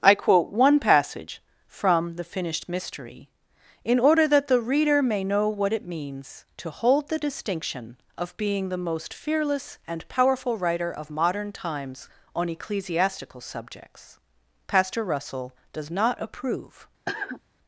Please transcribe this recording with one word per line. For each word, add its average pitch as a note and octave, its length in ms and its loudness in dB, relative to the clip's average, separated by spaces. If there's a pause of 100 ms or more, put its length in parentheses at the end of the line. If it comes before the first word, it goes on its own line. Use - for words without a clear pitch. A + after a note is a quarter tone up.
I G3+ 120 10
quote F#3 340 4
one C#4 300 4
passage D3 640 2 (240)
from E3+ 480 0
"The E3+ 80 -8
Finished E3+ 440 -6
Mystery", C#3 640 -10 (540)
in B3 160 2
order D4+ 280 6
that C#4+ 200 4
the B3 120 4
reader D4 440 2
may G#3+ 200 0
know G3+ 240 2
what G3+ 260 0
it A3 120 -4
means C#3+ 600 -8 (120)
to E3 140 -8
"hold C#4 380 2
the D#4+ 100 -2
distinction D#3+ 760 -6 (200)
of F3 180 -6
being G3+ 340 -2
the F3+ 120 -4
most D#3+ 320 -4
fearless D4 720 -2
and E3 220 -6
powerful B3+ 500 2
writer E3+ 340 0
of D3+ 200 -10
modern F3+ 420 0
times C#3 560 -6 (260)
on F3 140 -2
ecclesiastical F3+ 960 -2
subjects." - 760 -12 (480)
Pastor G3+ 360 2
Russell C3+ 500 -4 (200)
does D3 160 -8
not G#3 320 0
approve - 680 -8 (800)